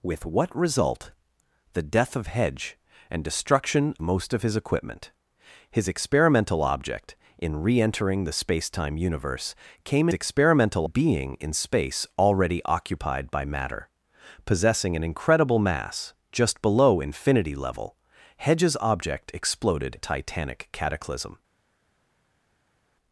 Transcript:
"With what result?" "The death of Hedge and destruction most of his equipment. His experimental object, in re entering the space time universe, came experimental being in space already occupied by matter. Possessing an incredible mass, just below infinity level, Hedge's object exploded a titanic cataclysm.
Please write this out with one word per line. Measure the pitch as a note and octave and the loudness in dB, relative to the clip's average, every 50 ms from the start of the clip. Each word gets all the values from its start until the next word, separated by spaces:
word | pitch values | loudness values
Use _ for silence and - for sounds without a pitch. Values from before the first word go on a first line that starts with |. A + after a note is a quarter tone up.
| - | -2
"With | F2+ D#2+ - - | -4 -4 -4 -6
what | E2+ D#2+ A2 E3 - - | -2 0 0 0 0 0
result?" | B2+ F3 E3+ - C3 F2 C2 A#1+ - - - _ _ _ _ _ _ _ _ _ _ _ _ _ | -2 -2 0 2 2 2 0 0 -4 -10 -20 _ _ _ _ _ _ _ _ _ _ _ _ _
"The | F2+ D#2 | -6 -6
death | D2 G#2 A2 B2 - - | 0 2 2 2 2 -2
of | C3 G#2 | -8 -8
Hedge | - - B2 A2+ D2+ C2 C2 - - - _ _ _ _ - - _ | -4 -2 0 0 -2 -2 -6 -12 -12 -14 _ _ _ _ -20 -14 _
and | - E2 D2+ | -6 -6 -4
destruction | D#2 - - - - C#3+ C3+ - - - D3+ C#3+ D3+ - - | -4 -6 -6 0 2 2 2 2 2 0 2 2 0 -2 -4
most | D#2+ E2+ F#2 F#2+ - - - | -2 0 0 0 0 -2 -4
of | A2 A#2 | -2 -2
his | A2+ G#2 | 0 -2
equipment. | A2 - - - - - - - - - - _ _ _ _ _ _ _ - - - _ _ | -2 -2 0 -2 -2 -2 -6 -12 -14 -18 -20 _ _ _ _ _ _ _ -20 -20 -20 _ _
His | - A#2 G2 | -2 -2 0
experimental | F#2 F2 - - - - C#3+ D#3+ E3 C#3+ A2+ G#2 - F#2+ D#2+ D2 | 0 -4 -6 -2 2 4 4 6 6 6 4 4 2 0 0 2
object, | C2+ C#2+ B1+ - - A#1 G1+ _ - - _ _ _ _ - | 0 0 -2 -4 -8 -10 -10 _ -18 -20 _ _ _ _ -6
in | E2+ D#2+ D2+ D2+ D#2+ | -4 -4 -2 0 0
re | A2 B2 A#2+ | 2 4 4
entering | A2 A2 G#2+ - G#2 F#2+ F#2+ G2 F#2+ | 4 2 2 0 -2 0 0 0 -2
the | D2+ D2 | -2 -4
space | - - - F2+ D#2+ - - | -4 -2 -2 -2 -2 -2 -4
time | - F#2 D#2 D2 D2+ | -4 -4 -4 -2 -2
universe, | D#2+ F2+ F2+ E2 D2 C2 C#2 B1+ B1+ - - - _ - - - _ _ | -2 -2 -2 -2 -4 -4 -6 -6 -6 -8 -12 -12 _ -20 -20 -20 _ _
came | - C#3+ C#3+ D#3 E3+ | -2 0 2 2 2
experimental | F3+ F3 - - - - C#3+ E3 E3 C#3+ A2+ G#2 - F#2+ | 0 -2 -4 -4 0 2 4 6 6 6 4 4 2 0
being | D#2+ D#2 - B2+ D#3 E3 G#2 C#2+ C2 C2+ C2 | -2 0 0 2 2 4 2 2 -2 -6 -8
in | _ - D#2 | _ -6 -6
space | D#2 - - - - A2+ C#2+ C2 - - - - _ - | -4 -4 -4 -2 0 -2 0 -2 -4 -8 -8 -8 _ 2
already | F#2+ G2+ G2+ F#2+ F#2 E2 F2 - - | 4 4 4 4 2 2 0 -2 0
occupied | - D#2+ E2+ _ - F#2+ D#2 - D2+ C2 C2+ C#2 C#2 | -2 -2 -2 _ -6 -8 -6 -4 -4 -4 -4 -6 -6
by | - C#2+ C#2 | -6 -6 -4
matter. | C#2+ D2 C#2 C2 C2 A1+ G#1 - _ _ _ _ _ _ _ - - - - _ | -4 -4 -6 -6 -6 -8 -10 -12 _ _ _ _ _ _ _ -20 -20 -20 -18 _
Possessing | - G#2+ E2+ G2+ A2+ A2 - - F#2 E2+ | 0 0 4 4 2 2 2 -2 -2 -2
an | D#2 D#2+ | -2 -2
incredible | E2 D#2 - - - D#3+ D#3+ D#3 C3 A#2+ A2 | -4 -4 -4 4 4 4 4 6 4 4 2
mass, | G#2 F#2+ E2 C2 G1+ G1+ - - - - _ _ _ _ | 2 2 0 -2 -6 -8 -10 -12 -12 -12 _ _ _ _
just | - - A#2+ G#2+ - - | 0 0 0 0 0 0
below | - G#2+ G2+ A#2+ C#3 C3 G2+ E2 | 0 2 4 6 6 6 6 4
infinity | C#2 D2 C#2+ - - C#3 C3+ A#2 F2+ D2+ C#2+ | 0 -4 -8 -2 2 4 4 4 2 0 -6
level, | C#2 C2+ B1+ B1 - G#1+ - _ _ _ _ _ _ - - _ _ | -6 -6 -6 -6 -8 -10 -12 _ _ _ _ _ _ -20 -20 _ _
Hedge's | - C#3 D#3+ D#3+ F3+ E3 C#3+ - | 2 2 4 4 4 2 2 0
object | - A2+ A2 F2 - D#2+ C#2 - _ - | 2 0 0 0 0 -4 -6 -6 _ -12
exploded | - - - - - _ - G#2 E2+ C#2+ C#2 C2 - | -12 -6 -4 -4 -4 _ 0 0 0 0 -2 -6 -8
a | - | -8
titanic | - - D#2 C2+ C2+ - - F2 D#2 C2+ A#1+ _ - _ | -6 -4 -4 -4 -4 -6 -6 -6 -6 -6 -8 _ -16 _
cataclysm. | - - - D2 C#2+ - - - C2+ - - - - _ _ _ _ _ _ _ _ _ _ _ _ _ _ _ _ _ _ _ _ _ _ _ _ _ _ _ _ _ _ _ _ _ _ _ | -8 -4 -4 -4 -4 -6 -8 -8 -8 -8 -8 -12 -14 _ _ _ _ _ _ _ _ _ _ _ _ _ _ _ _ _ _ _ _ _ _ _ _ _ _ _ _ _ _ _ _ _ _ _